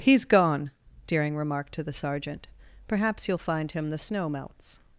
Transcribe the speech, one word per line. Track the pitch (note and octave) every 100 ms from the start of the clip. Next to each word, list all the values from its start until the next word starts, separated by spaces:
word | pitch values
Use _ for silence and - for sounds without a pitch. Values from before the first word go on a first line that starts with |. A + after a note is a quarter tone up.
"He's | - C4+
gone," | - G3+ E3+ D3 D3 _ - - -
Deering | D#3+ D3+ D3+
remarked | D3+ C#3+ C#3
to | -
the | D#3
sergeant. | - D3 C#3+ D3 D3 - - - - -
"Perhaps | G#3 A3 G#3+ -
you'll | F3+
find | - D#3+ D#3
him | D#3+ D#3
the | D#3
snow | - G#3 D#3+
melts." | C#3+ C3+ - - - _